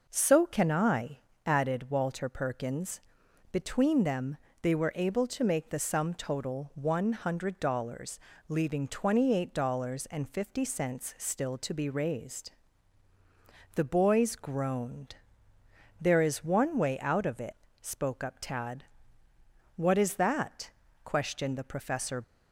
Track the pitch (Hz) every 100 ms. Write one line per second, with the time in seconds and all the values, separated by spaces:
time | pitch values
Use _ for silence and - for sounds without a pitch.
0 | _ - - 294 349 - 170 156 226 131
1 | 120 143 _ _ - 143 131 127 131 139
2 | 131 - 131 - 131 - 131 139 185 -
3 | _ _ _ _ - 180 - - 277 302
4 | 165 131 131 147 _ _ 175 160 160 -
5 | 185 214 247 - 226 160 - 151 - 160
6 | 160 175 - 143 131 131 143 - 143 165
7 | 208 220 175 170 190 185 143 123 117 -
8 | - - - - - 156 160 147 139 -
9 | 202 220 262 202 180 - 131 127 123 135
10 | - 156 135 - 202 - 262 - 131 127
11 | - - - - 135 127 - 151 147 139
12 | 156 143 127 - - _ _ _ _ _
13 | _ _ _ _ - - - - 143 180
14 | 190 220 233 - - 135 135 127 120 139
15 | 135 - _ _ - - - - - -
16 | 165 170 156 143 156 190 294 294 147 131
17 | 135 175 185 117 117 - _ _ - -
18 | 139 123 127 _ - 127 120 131 - -
19 | - - - _ - - _ - 170 190
20 | 202 - 185 247 - - - _ _ _
21 | - 151 135 - 139 131 135 139 - 127
22 | - 127 123 _ _